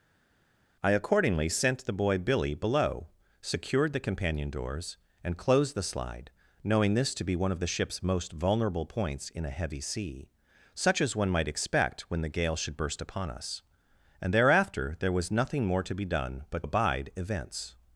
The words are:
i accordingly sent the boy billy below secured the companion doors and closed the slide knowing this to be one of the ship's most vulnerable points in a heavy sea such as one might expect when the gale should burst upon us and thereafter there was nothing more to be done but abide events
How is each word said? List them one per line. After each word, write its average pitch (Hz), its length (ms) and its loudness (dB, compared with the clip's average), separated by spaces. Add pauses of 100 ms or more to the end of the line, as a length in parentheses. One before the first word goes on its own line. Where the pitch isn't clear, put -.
(800)
i 101 120 4
accordingly 104 560 2
sent 131 360 0
the 110 80 -2
boy 98 260 4
billy 90 360 2
below 107 540 0 (320)
secured - 520 0
the 135 80 -2
companion 80 480 -2
doors 69 480 -6 (280)
and 85 120 0
closed 135 380 2
the 98 80 -4
slide 62 480 -8 (320)
knowing 104 320 4
this 131 200 0
to - 100 -6
be 92 100 0
one 92 160 0
of 85 80 -2
the 90 80 -2
ship's - 360 -4
most 90 280 0
vulnerable 87 560 0
points 76 440 -4
in 85 140 -4
a 71 120 -4
heavy 76 240 -4
sea 71 480 -8 (460)
such - 260 0
as 127 160 0
one 98 140 2
might 82 180 2
expect - 540 -2
when 85 180 -2
the 80 80 -2
gale 82 260 0
should 76 220 -6
burst 78 240 -2
upon 92 280 -6
us - 340 -10 (580)
and 92 120 0
thereafter 120 680 4
there 92 120 2
was 90 200 0
nothing 123 340 2
more 92 160 2
to 92 140 -4
be 101 80 -4
done 69 440 -2
but 82 140 -4
abide 71 540 0
events 90 600 -6 (200)